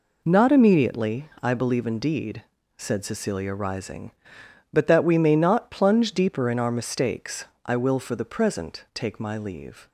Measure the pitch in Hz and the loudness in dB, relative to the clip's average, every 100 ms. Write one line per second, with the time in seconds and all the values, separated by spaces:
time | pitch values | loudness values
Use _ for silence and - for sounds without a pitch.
0 | _ _ 165 190 254 285 220 170 120 - | _ _ 2 4 6 6 8 6 2 -2
1 | 110 117 151 - 123 120 127 123 117 113 | -4 -6 -10 -6 -4 -2 0 0 -2 -4
2 | 143 147 107 107 _ _ _ _ - 104 | -2 -4 -6 -12 _ _ _ _ -6 -6
3 | - 107 - 98 98 98 98 95 - - | -4 -8 -6 -4 -6 -6 -6 -6 -10 -14
4 | 95 _ - - - - _ 156 151 165 | -14 _ -20 -20 -20 -20 _ -2 4 4
5 | 147 165 156 151 170 233 - - 196 220 | 4 4 4 4 4 2 -2 0 2 4
6 | 226 - 185 - 123 120 120 120 - - | 2 0 0 0 -2 0 -2 -4 -6 -4
7 | 127 - - - - _ - 123 127 131 | -4 -4 -10 -14 -14 _ -4 -2 0 -2
8 | - 113 113 - 220 - 80 - _ - | -4 -8 -6 -2 -2 -2 -10 -14 _ -8
9 | 117 - 110 110 104 85 67 - - | -8 -6 -8 -6 -8 -10 -14 -18 -20